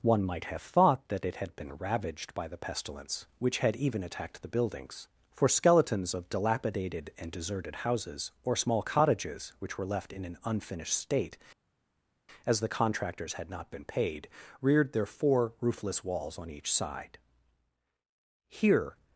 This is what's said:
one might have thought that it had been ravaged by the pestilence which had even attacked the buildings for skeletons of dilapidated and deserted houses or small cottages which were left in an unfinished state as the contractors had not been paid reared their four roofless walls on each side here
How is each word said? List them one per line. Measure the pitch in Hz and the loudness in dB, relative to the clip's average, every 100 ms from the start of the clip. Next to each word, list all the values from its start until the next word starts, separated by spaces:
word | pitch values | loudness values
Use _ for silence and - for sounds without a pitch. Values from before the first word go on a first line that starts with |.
one | 117 110 | 6 4
might | 92 87 | 4 -2
have | - 82 | -6 -8
thought | - 180 180 131 - | 0 6 6 6 -2
that | 98 | -4
it | 92 | -4
had | - 92 | -4 -8
been | - 71 | -6 -10
ravaged | 76 95 113 92 78 - | -6 -2 -2 -2 -8 -8
by | - 82 | -6 -8
the | 85 | -8
pestilence | - 78 - 71 71 - - _ | -6 -6 -8 -12 -8 -10 -10 _
which | 123 - | -2 2
had | 117 | 0
even | - 139 107 | 2 -2 -2
attacked | 87 - 85 - | -6 -6 -10 -10
the | - | -4
buildings | 117 117 69 65 - - _ _ | -2 -2 -4 -12 -16 -18 _ _
for | - 131 | 2 4
skeletons | - 175 170 - 104 90 | 6 8 8 6 0 0
of | 92 90 | -4 -4
dilapidated | 101 107 113 113 101 92 85 73 - | 0 2 2 0 -2 -4 -6 -10 -12
and | 82 | -10
deserted | 90 82 98 82 - | -6 -4 -4 -6 -4
houses | 120 120 85 73 - _ | 0 0 -2 -8 -8 _
or | - | -2
small | 120 - 113 | 0 2 0
cottages | - 147 151 110 82 71 - _ | 2 4 4 4 -2 -8 -12 _
which | 95 - | -8 -6
were | |
left | 95 101 - | -2 -4 -4
in | 98 | -10
an | 90 87 | -8 -8
unfinished | 117 110 - 87 80 | -4 -4 -4 -8 -4
state | - - 139 87 - - - _ _ _ _ _ _ _ - | -4 0 0 0 -8 -20 -20 _ _ _ _ _ _ _ -8
as | - 113 | 0 0
the | 113 | 0
contractors | - 113 104 92 - 82 | 0 0 0 -6 -6 -10
had | - 82 | -8 -8
not | 90 - | -10 -10
been | 73 | -12
paid | 73 - 98 78 - - - - | -6 -2 -2 -4 -14 -20 -20 -2
reared | 131 147 139 | 4 4 4
their | 117 104 | 0 -2
four | - 147 131 117 - | 0 2 4 2 0
roofless | 120 113 101 - | -2 0 -4 -4
walls | 92 87 76 - | -4 -4 -6 -8
on | 82 | -10
each | 73 - | -8 -2
side | - 78 69 - - _ _ _ _ _ _ _ _ _ _ _ _ _ | -2 -2 -6 -12 -20 _ _ _ _ _ _ _ _ _ _ _ _ _
here | - 214 143 78 - _ | 2 4 6 2 -10 _